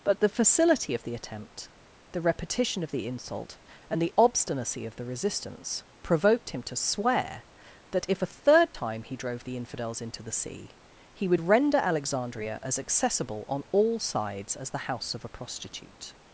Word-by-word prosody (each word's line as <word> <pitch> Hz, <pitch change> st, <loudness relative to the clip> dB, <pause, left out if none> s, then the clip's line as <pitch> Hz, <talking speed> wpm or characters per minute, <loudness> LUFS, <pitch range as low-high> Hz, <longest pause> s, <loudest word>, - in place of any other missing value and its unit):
But 200 Hz, 0 st, +2 dB
the 210 Hz, -, +5 dB
facility 255 Hz, -, +5 dB
of -, -, -6 dB
the 120 Hz, -, -7 dB
attempt, 110 Hz, -2 st, -11 dB, 0.4 s
the 175 Hz, -, -4 dB
repetition 180 Hz, +5 st, 0 dB
of 155 Hz, -, -7 dB
the -, -, -4 dB
insult, 125 Hz, 0 st, -8 dB, 0.3 s
and 160 Hz, -, -1 dB
the 170 Hz, -, 0 dB
obstinacy 135 Hz, -, +3 dB
of 115 Hz, 0 st, -10 dB
the 120 Hz, -, -9 dB
resistance, 125 Hz, +12 st, -4 dB, 0.2 s
provoked 205 Hz, +8 st, +3 dB
him 130 Hz, -, -7 dB
to 125 Hz, -, -8 dB
swear, 220 Hz, -, +1 dB, 0.5 s
that 185 Hz, -2 st, -1 dB
if 195 Hz, 0 st, 0 dB
a 185 Hz, -, -3 dB
third 325 Hz, +3 st, +6 dB
time 110 Hz, -1 st, -6 dB
he 130 Hz, +2 st, -10 dB
drove 120 Hz, -1 st, -6 dB
the 125 Hz, 0 st, -8 dB
infidels 120 Hz, -1 st, -7 dB
into 115 Hz, -1 st, -9 dB
the 110 Hz, -, -11 dB
sea, -, -, -4 dB, 0.4 s
he 195 Hz, -, -3 dB
would 175 Hz, -2 st, +3 dB
render 240 Hz, -, +5 dB
Alexandria 125 Hz, -, -2 dB
as 130 Hz, 0 st, 0 dB
accessible 130 Hz, -, +1 dB
on 140 Hz, +1 st, -3 dB
all 220 Hz, +4 st, +3 dB
sides 100 Hz, -, -3 dB
as -, -, -8 dB
the -, -, -6 dB
house -, -, -4 dB
of -, -, -11 dB
a -, -, -10 dB
prostitute. -, -, -11 dB
140 Hz, 175 wpm, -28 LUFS, -, 0.5 s, third